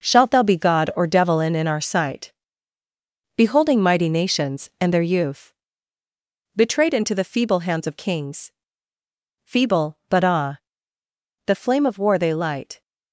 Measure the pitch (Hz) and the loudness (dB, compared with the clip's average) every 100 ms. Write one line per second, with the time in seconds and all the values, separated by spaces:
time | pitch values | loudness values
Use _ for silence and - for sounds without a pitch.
0 | - 240 254 254 208 180 180 165 160 - | 4 4 4 4 2 2 2 2 0 -2
1 | 170 180 175 160 160 160 160 151 - 185 | 0 2 2 0 0 -2 -2 -4 -2 -2
2 | 147 - - _ _ _ _ _ _ _ | -4 -8 -16 _ _ _ _ _ _ _
3 | _ _ _ - 226 269 311 247 185 180 | _ _ _ 0 2 4 2 2 2 2
4 | 170 165 185 - 139 135 - _ 180 175 | 0 0 -2 -2 -4 -6 -12 _ 0 0
5 | 170 180 151 143 - _ _ _ _ _ | 0 -2 -2 -6 -18 _ _ _ _ _
6 | _ _ _ _ _ - 226 - 311 254 | _ _ _ _ _ 0 0 2 0 0
7 | 214 196 185 233 233 185 175 165 156 - | -2 -4 -2 -2 0 -2 -2 -4 -6 -8
8 | - 165 143 147 - _ _ _ _ _ | -6 -6 -8 -12 -14 _ _ _ _ _
9 | _ _ _ _ _ 240 247 175 151 - | _ _ _ _ _ -2 0 0 -2 -8
10 | _ 185 180 170 139 143 _ _ _ _ | _ 0 2 0 -4 -8 _ _ _ _
11 | _ _ _ _ - 196 - 269 285 190 | _ _ _ _ -4 -2 0 0 0 0
12 | 202 190 170 160 165 139 - - _ _ | 0 0 0 -2 -4 -6 -10 -20 _ _
13 | _ | _